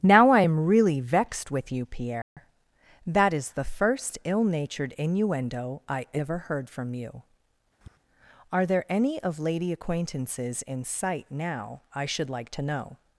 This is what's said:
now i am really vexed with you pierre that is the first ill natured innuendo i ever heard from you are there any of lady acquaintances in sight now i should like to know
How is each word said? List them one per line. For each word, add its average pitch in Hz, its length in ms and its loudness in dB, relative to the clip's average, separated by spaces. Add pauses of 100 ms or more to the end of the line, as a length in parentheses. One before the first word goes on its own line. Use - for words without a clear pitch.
now 208 280 10
i 240 100 8
am 160 260 4
really 185 360 4
vexed 147 500 0
with 139 200 -4
you 127 120 -2
pierre 120 600 -8 (600)
that 196 280 4
is 147 160 -4
the 185 160 -4
first - 580 0
ill 208 220 0
natured 147 480 -2
innuendo 143 960 -2
i 131 240 -4
ever 147 240 -2
heard 139 320 -6
from 123 240 -8
you 120 300 -10 (1300)
are 185 140 2
there 180 220 2
any 240 360 0
of 160 160 -4
lady 165 320 -2
acquaintances 135 920 -4
in 127 220 -8
sight 175 460 -6
now 135 520 -8 (120)
i 143 120 -4
should 147 240 -4
like 120 200 -8
to - 120 -8
know 139 360 -6 (220)